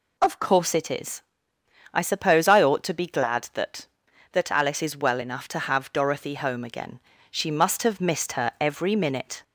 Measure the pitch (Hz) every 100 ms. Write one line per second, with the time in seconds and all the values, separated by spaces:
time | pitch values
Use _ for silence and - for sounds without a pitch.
0 | _ _ 381 - - 185 170 165 - 131
1 | - - _ _ _ _ _ _ - 165
2 | 175 196 196 160 165 208 143 147 - 175
3 | 175 147 120 120 - - - - - _
4 | _ _ _ 180 - - 143 147 156 147
5 | 139 123 127 131 - 160 - 135 131 151
6 | 139 143 143 143 139 123 120 - - 120
7 | _ _ _ - 160 151 185 - 240 196
8 | 180 151 - - 120 _ 151 143 175 214
9 | 156 131 - - _